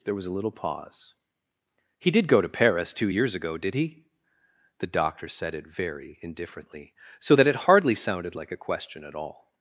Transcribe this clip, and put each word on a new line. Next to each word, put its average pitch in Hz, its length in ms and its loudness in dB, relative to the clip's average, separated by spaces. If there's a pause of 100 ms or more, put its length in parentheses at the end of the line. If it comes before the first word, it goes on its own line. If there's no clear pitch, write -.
There 101 120 -4
was 98 100 -8
a 90 60 -6
little 101 200 -4
pause." - 600 -10 (840)
He 185 120 0
did 196 160 2
go 120 140 6
to 82 80 -4
Paris 90 440 2
two 107 160 0
years 101 280 0
ago, 82 240 -6
did 95 160 -4
he?" 156 300 -6 (760)
The - 80 -4
Doctor 82 400 -2
said 80 280 -6
it 78 120 -10
very 78 560 -8
indifferently, 78 720 -14 (240)
so - 160 6
that 135 140 8
it 131 180 0
hardly 175 300 6
sounded 87 400 -4
like 80 160 -10
a 87 60 -6
question - 480 -8
at 73 100 -14
all. - 360 -12 (100)